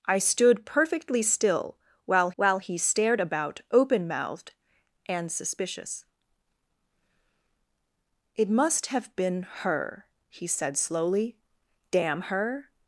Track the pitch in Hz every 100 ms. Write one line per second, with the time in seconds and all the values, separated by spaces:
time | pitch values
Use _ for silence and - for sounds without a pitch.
0 | - 190 - - 240 233 - 285 320 330
1 | - 247 214 - 208 165 - - _ _
2 | - 185 180 - 196 190 190 170 - -
3 | 220 233 175 156 147 - _ 240 269 226
4 | 170 139 139 160 - _ _ _ _ _
5 | - 175 170 - - - 180 - - -
6 | _ _ _ _ _ _ _ _ _ _
7 | _ _ _ _ _ _ _ _ _ _
8 | _ _ _ - 208 220 311 - - 269
9 | - - 185 180 180 - 190 151 - -
10 | _ _ _ - 175 - 147 139 - 165
11 | 170 196 226 - _ _ _ _ _ 185
12 | 165 151 - 190 220 269 277 _